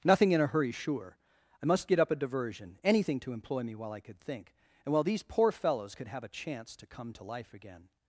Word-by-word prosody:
Nothing 190 +3 +8
in 165 -3 +6
a 150 - +5
hurry, 145 -4 +1
sure. 115 - -5 0.4
I - - -8
must 175 +3 +3
get 185 -3 +5
up 160 - +6
a 155 - +2
diversion; 120 - -5
anything 195 -9 +4
to 130 - -7
employ 120 +3 -5
me 115 -2 -7
while 110 0 -9
I 105 - -9
could 105 -2 -19
think, - - -10 0.3
and 145 - -1
while 155 0 +5
these 200 +4 0
poor 225 -1 +4
fellows 100 - -1
could - - -11
have 130 -3 -9
a 115 - -12
chance 135 -8 -8
to - - -18
come 120 -2 -12
to 105 - -17
life 115 0 -10
again. 95 -3 -19
130 Hz, 245 wpm, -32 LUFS, 110-160 Hz, 0.4 s, Nothing